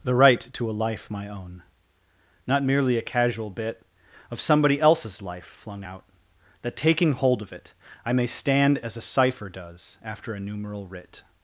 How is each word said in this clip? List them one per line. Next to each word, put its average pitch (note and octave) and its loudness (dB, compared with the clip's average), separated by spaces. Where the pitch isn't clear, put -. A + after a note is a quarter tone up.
The B2+ 0
right B2+ 8
to A2+ -4
a - -4
life A2 -4
my G2+ -6
own, F2+ -12
Not C#3 2
merely C3+ 2
a A2+ -2
casual A2+ 0
bit A2+ -6
Of A#2 -8
somebody D3 4
else's D3+ 2
life, F2+ -10
flung G2+ -14
out F#2 -14
That, A#2+ -6
taking D#3+ 2
hold B2+ 2
of G2+ -12
it, - -16
I A#2+ 0
may B2+ 2
stand C#3 2
as - -8
a A2+ -8
cipher B2+ 0
does E2+ -16
after G#2+ -10
a G2+ -6
numeral G#2 -8
writ. F2+ -16